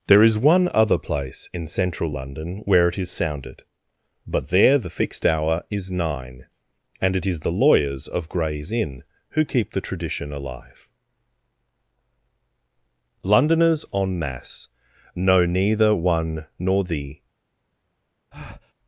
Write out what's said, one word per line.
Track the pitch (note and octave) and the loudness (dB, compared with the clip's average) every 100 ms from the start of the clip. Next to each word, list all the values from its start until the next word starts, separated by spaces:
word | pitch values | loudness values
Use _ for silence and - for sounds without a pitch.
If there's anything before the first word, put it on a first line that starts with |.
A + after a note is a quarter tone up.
| - | 4
There | G2+ | 6
is | A2+ A2 | 6 4
one | C3+ F3+ F3+ | 2 4 2
other | - A2 F2 | 2 2 0
place | - D2+ C2+ - - | -2 -4 -4 -10 -10
in | F2 D#2+ | -8 -4
central | - F#2 - E2 | -2 -2 -2 -4
London | C#2 C2+ C#2 D#2+ F#2+ G2 | -4 -8 -8 -8 -6 2
where | F#2 F2 | 4 4
it | G2 | 0
is | F2+ | -4
sounded, | - E2 D2 C2 A#1 _ _ _ _ _ _ - | -2 -2 -2 -8 -16 _ _ _ _ _ _ -4
but | F2 C2+ | -4 0
there | F#2 A#2 C#3 | 4 4 4
the | F#2 | -2
fixed | - - - E2+ | -4 -4 0 0
hour | D#2+ D#2 E2 - | 0 0 -2 -2
is | G#2 F#2 | -6 -4
nine, | F2+ E2 C#2 B1+ B1+ - _ _ _ _ _ | -2 -2 -4 -8 -14 -18 _ _ _ _ _
and | F#2+ F#2 | -2 0
it | F2+ | -2
is | E2 | -2
the | E2+ | -2
lawyers | F2+ C#3 A2 C#2+ C2+ - | 2 4 4 2 -6 -4
of | - D#2+ | -6 -4
Gray's | F2 D#2+ D2+ D#2 | -4 -2 -4 -4
Inn | A#2 E2 C2 - _ _ | -4 -4 -6 -16 _ _
who | - | -2
keep | D3+ C3 G#2 | 0 0 0
the | G2 | -4
tradition | - F2+ E2 - D2 | -4 -6 -4 -6 -6
alive. | C#2+ C2+ A#1+ - - - _ _ _ _ _ _ _ _ _ _ _ _ _ _ _ _ _ _ _ _ _ _ _ | -6 -6 -8 -14 -20 -20 _ _ _ _ _ _ _ _ _ _ _ _ _ _ _ _ _ _ _ _ _ _ _
Londoners | F#2+ G#2+ D3+ D#3+ E3 D#3+ - | 2 4 4 4 4 2 -2
en | G2 F#2+ F#2 | -2 0 -2
masse | D2 B1 - - - _ _ _ _ | -4 -6 -12 -14 -14 _ _ _ _
know | - F#2 F#2 | -2 4 4
neither | F2 F2+ G2 G#2+ G#2+ | 4 2 0 2 2
one | G2 F2 E2 E2 D#2+ - _ | 4 2 0 0 -6 -8 _
nor | F#2 G2 | 0 0
the | F2+ D#2 C#2 D2 _ _ _ _ _ _ _ _ _ _ _ - - - _ _ | 0 -4 -4 -12 _ _ _ _ _ _ _ _ _ _ _ -18 -16 -16 _ _